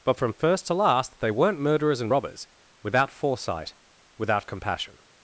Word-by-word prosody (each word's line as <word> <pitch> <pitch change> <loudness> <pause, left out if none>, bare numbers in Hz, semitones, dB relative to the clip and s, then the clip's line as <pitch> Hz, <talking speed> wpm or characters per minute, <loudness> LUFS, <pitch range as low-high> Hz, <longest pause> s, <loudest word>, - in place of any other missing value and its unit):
But 130 - +2
from 125 -5 -1
first 175 - +1
to 175 - 0
last 170 -10 +2
they 110 - 0
weren't 190 - +2
murderers 150 -2 +2
and 110 - -1
robbers, - - -1 0.4
without 135 +2 +2
foresight, 140 -3 -4 0.4
without 110 -2 0
compassion. - - -6
135 Hz, 160 wpm, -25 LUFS, 120-155 Hz, 0.4 s, But